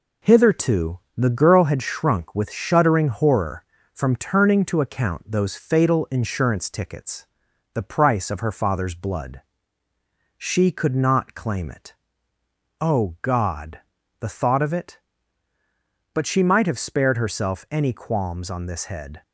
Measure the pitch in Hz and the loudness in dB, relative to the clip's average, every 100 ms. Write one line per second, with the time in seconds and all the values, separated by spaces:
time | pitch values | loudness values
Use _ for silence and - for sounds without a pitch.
0 | _ _ - 226 233 - - 98 80 90 | _ _ 6 8 6 2 0 0 -2 -6
1 | _ - 123 120 156 185 156 139 - - | _ -2 -2 4 6 6 4 0 -4 -2
2 | 160 101 - 101 104 - - 170 165 160 | 0 0 -2 -4 -4 -6 0 2 4 2
3 | 151 110 151 120 78 62 _ _ _ - | 0 0 2 2 -2 -8 _ _ _ -4
4 | 135 123 - 196 202 202 185 165 135 - | -2 -2 0 2 4 4 2 -2 -2 -2
5 | 113 80 - 110 101 - - 160 165 165 | -4 -4 -4 -2 -2 -6 0 2 4 2
6 | - 131 113 - 127 101 - - 92 - | 0 -2 -2 0 0 0 -6 -8 -10 -12
7 | - - _ _ _ _ _ 117 104 - | -14 -16 _ _ _ _ _ -10 -6 2
8 | 147 104 - 98 110 - 101 92 92 85 | 2 2 -4 -6 -6 -2 -2 -2 -4 -6
9 | 98 87 67 65 _ _ _ _ _ _ | -6 -6 -8 -16 _ _ _ _ _ _
10 | _ _ _ _ - - 185 175 151 127 | _ _ _ _ -4 2 2 2 0 2
11 | 131 131 - - 113 95 78 - - _ | 2 2 0 -8 -4 -4 -6 -10 -20 _
12 | _ _ _ _ _ _ _ _ 160 139 | _ _ _ _ _ _ _ _ 0 2
13 | 98 82 - 123 101 76 78 80 _ _ | 0 -4 -2 0 0 -2 -10 -16 _ _
14 | _ _ 110 - 131 135 147 170 - - | _ _ -12 -2 0 0 0 -4 -8 -20
15 | _ _ _ _ _ _ _ _ _ _ | _ _ _ _ _ _ _ _ _ _
16 | _ - - 190 180 202 190 123 - 143 | _ -6 -2 0 4 4 2 -2 -4 0
17 | 135 117 110 - 98 95 - 151 143 117 | 0 0 -2 -2 -4 -4 -6 -2 -2 -4
18 | - 110 92 87 90 90 87 85 - 85 | -4 -4 -4 -6 -8 -8 -6 -8 -10 -10
19 | 71 76 _ | -12 -16 _